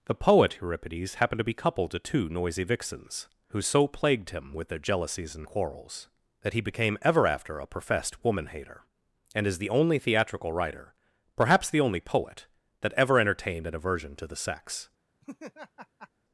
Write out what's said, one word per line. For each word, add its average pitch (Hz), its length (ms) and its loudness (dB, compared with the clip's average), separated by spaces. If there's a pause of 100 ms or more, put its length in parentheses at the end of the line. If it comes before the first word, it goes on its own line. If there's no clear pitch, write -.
The 139 100 0
poet 180 460 6
Euripides 87 540 -6
happened 120 240 2
to 113 100 0
be 113 40 -2
coupled 98 380 0
to 87 80 -4
two 113 280 0
noisy 87 360 -2
vixens, - 640 -4 (220)
who 104 120 -2
so 143 260 4
plagued 135 440 0
him 69 220 -8
with 80 160 -8
their 82 100 -6
jealousies 85 560 -2
and 78 100 -10
quarrels, 71 640 -6 (320)
that 104 140 -4
he 117 80 0
became 107 400 0
ever 160 240 4
after 76 340 -2
a 71 60 -8
professed - 580 -4
woman 95 240 0
hater; - 360 -14 (520)
and 104 100 0
is 95 120 0
the 95 120 -4
only 151 280 4
theatrical 110 560 0
writer, 82 400 -4 (420)
perhaps 143 320 4
the 151 140 2
only 101 180 2
poet, - 460 -2 (340)
that 107 140 -2
ever 131 260 4
entertained 92 460 0
an 82 100 -6
aversion 78 400 -4
to 82 100 -10
the - 120 -12
sex... - 500 -8 (1500)